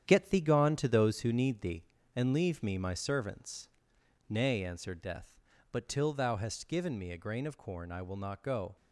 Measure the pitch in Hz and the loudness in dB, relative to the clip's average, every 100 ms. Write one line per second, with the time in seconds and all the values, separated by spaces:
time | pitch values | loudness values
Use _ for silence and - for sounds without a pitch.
0 | - 202 - 196 156 147 147 151 135 113 | 6 6 6 0 4 6 6 2 4 6
1 | 107 104 120 117 131 107 90 85 - _ | 6 4 0 2 0 0 -6 -6 -10 _
2 | _ 123 123 143 180 156 107 95 92 90 | _ -2 2 2 0 0 -2 -2 -2 -4
3 | - 143 101 - - - - _ _ _ | -2 -2 -4 -10 -14 -16 -16 _ _ _
4 | _ _ _ 107 135 113 90 87 - 85 | _ _ _ 0 0 0 -2 -6 -8 -8
5 | 92 85 - - _ _ _ 123 - 139 | -6 -8 -10 -20 _ _ _ -8 -4 -2
6 | 151 139 123 107 110 - - 165 175 113 | -2 0 -2 0 -4 -6 -4 -4 -2 -4
7 | 90 87 104 113 147 139 - 90 87 87 | -6 -8 -6 -4 -6 -8 -10 -8 -8 -8
8 | 92 98 98 98 139 123 90 - _ | -6 -6 -6 -6 -4 -4 -4 -10 _